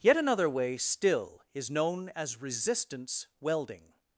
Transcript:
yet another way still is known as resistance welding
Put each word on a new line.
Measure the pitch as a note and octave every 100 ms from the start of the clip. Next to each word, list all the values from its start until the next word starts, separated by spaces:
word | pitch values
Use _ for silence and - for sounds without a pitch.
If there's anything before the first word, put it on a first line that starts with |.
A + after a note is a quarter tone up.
yet | G#3+
another | D#4 C#4+ G#3+ E3
way | C3 B2+ B2+
still | - - G3 C#3+ F2+ - _
is | C#3 A#2+
known | D3 E3 F3+ F#3
as | E3 D3+ A#2
resistance | C3+ A#2 G3+ A#3 - C3 B2+ - - _
welding | D3 D#3+ B2 F#2 D#2+ _ _